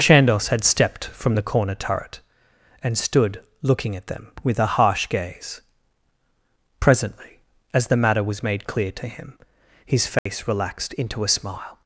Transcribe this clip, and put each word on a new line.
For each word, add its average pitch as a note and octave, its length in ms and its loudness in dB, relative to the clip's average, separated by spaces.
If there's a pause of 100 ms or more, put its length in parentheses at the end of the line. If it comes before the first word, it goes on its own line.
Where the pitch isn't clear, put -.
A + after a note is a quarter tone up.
Chandos C3 480 4
had A2+ 140 0
stepped - 420 0
from - 300 -2
the G#2+ 80 2
corner G2+ 340 0
turret - 460 -6 (600)
and A#2 160 -2
stood A2 440 2 (200)
looking B2 360 0
at F2+ 100 -14
them - 240 -10 (120)
with A#2 140 2
a G#2+ 200 0
harsh G#2 320 2
gaze. - 500 -6 (1200)
Presently, - 640 2 (320)
as A#2+ 140 2
the B2 100 2
matter A2 260 2
was G#2 180 -4
made G#2 260 -2
clear G2 240 -2
to - 160 -12
him - 300 -16 (480)
his B2+ 200 0
face - 420 -4
relaxed G2 460 -4
into A2 300 -6
a G#2 40 -2
smile. - 460 -6 (140)